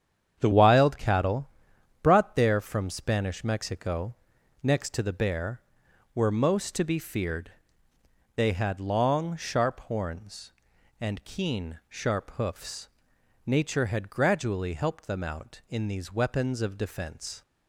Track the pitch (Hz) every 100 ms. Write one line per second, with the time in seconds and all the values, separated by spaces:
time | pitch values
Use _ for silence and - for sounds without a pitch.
0 | _ _ _ _ 107 101 107 123 143 -
1 | - 95 92 113 143 _ _ _ _ _
2 | 151 196 208 - 113 104 - 110 95 -
3 | - 104 98 - 113 110 - 92 92 85
4 | 98 - _ _ _ _ 131 143 - -
5 | 101 95 104 85 90 123 _ _ _ _
6 | _ - 110 107 143 196 - - 165 165
7 | - 110 87 82 82 - _ _ _ _
8 | _ _ _ - 113 90 107 95 98 107
9 | 123 147 165 170 - 123 123 - - 113
10 | 90 85 107 - - _ _ _ _ _
11 | 110 98 - - 185 110 85 78 _ -
12 | 127 101 - - 104 - - - - _
13 | _ _ _ _ - 135 156 143 117 113
14 | 98 - 151 196 117 95 92 80 151 -
15 | - 98 85 78 - - _ 117 107 95
16 | 87 101 123 139 127 123 107 98 104 -
17 | 80 82 - - _ _